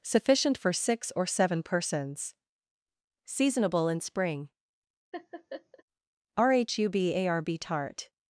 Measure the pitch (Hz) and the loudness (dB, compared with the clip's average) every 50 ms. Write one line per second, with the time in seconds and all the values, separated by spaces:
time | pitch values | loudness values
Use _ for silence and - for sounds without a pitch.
0 | _ - - 220 - - 269 269 - 294 262 - - 185 170 - - - 233 226 | _ 2 0 2 4 6 4 4 4 0 0 0 0 -2 0 0 0 -2 -2 -2
1 | - - - 185 185 - - - 190 180 180 165 160 - 185 175 170 - - 147 | -4 -6 -4 -4 -2 -2 2 2 2 2 2 -2 -2 0 -2 -2 0 -2 -4 -4
2 | 139 139 143 - - - - _ _ _ _ _ _ _ _ _ _ _ _ _ | -4 -6 -8 -8 -10 -12 -12 _ _ _ _ _ _ _ _ _ _ _ _ _
3 | _ _ _ _ _ - - - 269 277 254 254 214 180 175 170 165 165 165 165 | _ _ _ _ _ -10 0 2 2 2 4 2 0 2 2 2 2 2 0 -2
4 | - - _ 190 185 175 151 139 147 - _ _ _ _ _ _ _ _ _ _ | -4 -6 _ -2 -2 -2 -2 -6 -8 -12 _ _ _ _ _ _ _ _ _ _
5 | _ _ - 339 - _ - 330 _ _ - - _ _ - - _ _ _ _ | _ _ -14 -14 -14 _ -20 -20 _ _ -14 -14 _ _ -20 -20 _ _ _ _
6 | _ _ _ _ _ _ _ - 233 262 262 254 240 - - - 214 208 180 196 | _ _ _ _ _ _ _ 2 2 4 4 4 2 0 0 0 0 0 2 2
7 | 180 175 - 185 190 180 170 165 160 - 165 165 - - 170 147 143 - - - | 2 2 2 2 0 2 0 0 -2 -2 -4 -6 -4 -4 -2 -2 -2 -4 -8 -12
8 | - - _ _ _ | -16 -18 _ _ _